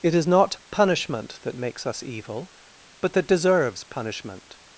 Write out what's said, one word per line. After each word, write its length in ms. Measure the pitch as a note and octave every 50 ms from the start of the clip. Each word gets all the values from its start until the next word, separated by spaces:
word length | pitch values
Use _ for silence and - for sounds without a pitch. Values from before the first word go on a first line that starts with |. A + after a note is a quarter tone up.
| -
It 120 | E3+ E3
is 100 | E3+ D#3
not 320 | F3 F3+ F#3 G3 G3 - - - -
punishment 680 | - - G#3 F#3+ F3 - - - C#3 A2 - - - - -
that 120 | B2+ B2+
makes 300 | B2+ B2 B2 - - -
us 160 | B2+ A2 -
evil, 480 | - C#3 A#2+ A2 G#2 - G#2 A#2 E3+ - - - - - - - - - - -
but 140 | - F3+ -
that 120 | F#3+ F3
deserves 560 | - F#3+ F3 D#3+ F#3 F#3 F3+ C#3+ A#2+ G#2 -
punishment. 760 | - _ - C3+ A2+ A2 G#2 - - G#2+ F#2+ F#2 - - - - - - -